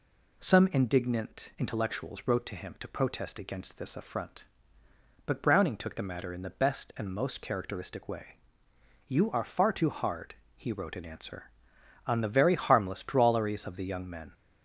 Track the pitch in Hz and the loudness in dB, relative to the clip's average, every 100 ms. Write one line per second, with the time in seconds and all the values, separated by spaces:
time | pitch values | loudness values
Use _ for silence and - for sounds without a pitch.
0 | _ _ _ _ - 185 185 135 120 135 | _ _ _ _ 4 6 6 4 4 4
1 | 120 117 110 - - - 104 113 113 - | 2 -2 -4 -12 -18 -6 -4 0 -2 -4
2 | 78 73 - 123 - 95 95 - - - | -8 -6 0 0 0 -10 -12 -12 -12 -2
3 | 131 - 95 - 95 95 - - 92 - | -2 -2 -8 -8 -8 -8 -8 -8 -10 -10
4 | - 107 87 - - _ _ _ _ _ | -8 -8 -8 -14 -20 _ _ _ _ _
5 | _ _ - 135 - 165 180 107 - - | _ _ -6 0 4 6 4 0 -6 -6
6 | 98 90 90 90 92 - 135 - - - | -6 -6 -6 -6 -8 0 0 0 -10 -8
7 | 101 92 131 - - 98 - 95 - 101 | -6 -4 -4 -6 -6 -6 -4 -8 -8 -10
8 | - 87 - - _ _ _ _ _ _ | -10 -10 -12 -20 _ _ _ _ _ _
9 | _ 131 214 120 110 - 208 - 156 - | _ 2 2 0 -2 2 2 4 0 0
10 | 110 85 - - _ _ 123 101 82 90 | -2 -2 -10 -18 _ _ -6 -6 -6 -8
11 | 82 80 - - - _ _ _ - - | -10 -12 -12 -14 -16 _ _ _ -20 -10
12 | - 117 107 123 160 180 - 123 95 95 | -2 -2 2 4 4 2 6 6 6 -6
13 | - 131 120 117 107 104 - 92 95 92 | 0 6 6 6 0 -4 -6 -6 -6 -6
14 | 90 85 78 _ _ _ | -6 -10 -14 _ _ _